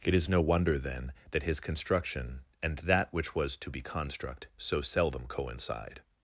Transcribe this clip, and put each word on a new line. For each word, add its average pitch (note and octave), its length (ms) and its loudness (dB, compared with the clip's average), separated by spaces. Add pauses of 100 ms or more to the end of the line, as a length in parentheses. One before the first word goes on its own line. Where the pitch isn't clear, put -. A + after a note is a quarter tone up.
It F2 100 4
is E2+ 140 4
no F2+ 140 6
wonder, E2 380 4
then, C2 340 -6 (180)
that D#2 120 0
his D#2+ 160 0
construction C#2+ 800 -2 (220)
and D#2 160 -2
that F#2 340 2
which E2 220 -2
was D2 240 0
to - 120 -8
be C2 120 -6
construct C#2 640 -6 (100)
so - 240 0
seldom C2+ 440 0
coincide. A#1+ 760 -6 (220)